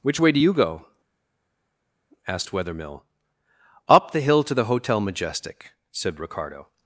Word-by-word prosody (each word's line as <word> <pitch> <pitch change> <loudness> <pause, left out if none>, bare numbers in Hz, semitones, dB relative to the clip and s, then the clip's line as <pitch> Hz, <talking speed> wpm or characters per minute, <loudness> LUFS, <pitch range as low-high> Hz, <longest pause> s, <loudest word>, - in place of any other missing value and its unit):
"Which 145 +5 -1
way 165 -1 +6
do 145 - +1
you 170 +7 +4
go?" 80 - -1 1.4
asked - - -5
Wethermill. 80 -6 -8 0.8
"Up - - +8
the 155 - -2
hill 150 +1 +4
to 140 -1 -5
the 125 -3 +1
Hotel 120 -1 -1
Majestic," 100 -3 -7 0.2
said - - -6
Ricardo. - - -11
125 Hz, 140 wpm, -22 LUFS, 90-150 Hz, 1.4 s, Up